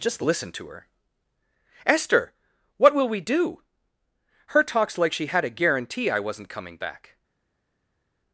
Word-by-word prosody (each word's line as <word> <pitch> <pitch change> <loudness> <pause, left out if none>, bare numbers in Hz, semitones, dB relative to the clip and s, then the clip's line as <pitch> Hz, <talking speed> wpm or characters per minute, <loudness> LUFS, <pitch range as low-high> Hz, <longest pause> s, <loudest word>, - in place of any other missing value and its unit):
Just 230 0 -3
listen - - -1
to - - -11
her, - - -18 1.0
Esther! 475 +11 +3 0.4
What 290 0 +7
will 270 -2 +2
we 220 -4 -4
do 310 - -1 0.9
her? 300 +1 +5
Talks 225 -9 -1
like 170 -1 +1
she 155 -3 -3
had 180 +2 +1
a - - -4
guarantee 170 - 0
I 105 - 0
wasn't 105 -1 -8
coming 85 -1 -12
back. - - -11
215 Hz, 145 wpm, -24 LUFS, -, 1.0 s, What